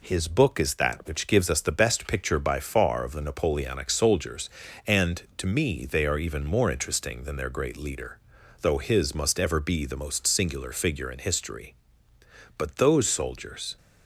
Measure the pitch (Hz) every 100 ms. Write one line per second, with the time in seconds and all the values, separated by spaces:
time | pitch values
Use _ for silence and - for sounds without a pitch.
0 | - 90 80 90 135 - 71 - 64 -
1 | - 78 - 104 90 80 - 76 113 -
2 | - - - 76 71 69 - 113 85 58
3 | 60 73 73 - 82 73 65 67 - -
4 | 113 95 60 57 - - - - - 101
5 | 87 85 - - 92 120 147 69 67 80
6 | 73 76 80 73 71 107 110 65 - -
7 | - 58 69 69 64 64 64 62 73 64
8 | 60 - - - - - 85 69 - 107
9 | 78 78 69 - 85 80 73 82 65 67
10 | 71 - - - 87 67 64 - 90 67
11 | 64 64 98 - - 55 - _ _ _
12 | _ _ - - - - 76 - 131 160
13 | 113 - 64 62 - - - - _ _